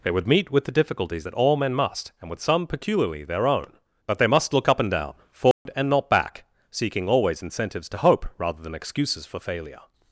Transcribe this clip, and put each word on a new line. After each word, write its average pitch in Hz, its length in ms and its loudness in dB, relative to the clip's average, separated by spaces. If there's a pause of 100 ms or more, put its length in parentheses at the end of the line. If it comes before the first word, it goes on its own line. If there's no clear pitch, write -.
They 90 80 0
would 90 160 0
meet 165 240 2
with 139 140 2
the 147 60 -6
difficulties 87 540 -2
that 85 120 -12
all 139 220 2
men 139 180 -2
must, - 460 -4
and 87 100 -12
with 82 100 -10
some 170 260 0
peculiarly 117 580 -2
their 87 220 -2
own. 123 260 -2 (340)
But 101 120 -2
they 123 80 4
must 139 260 2
look 135 160 2
up 139 120 4
and 110 100 0
down, 76 240 -2 (160)
forward - 440 2
and 139 160 -2
not 139 180 2
back, - 360 2 (260)
seeking 98 380 -4
always 101 340 2
incentives 92 480 -6
to - 80 -8
hope - 280 4 (120)
rather 82 240 -4
than 80 140 -8
excuses - 500 -4
for 87 140 -12
failure. 80 400 -8 (320)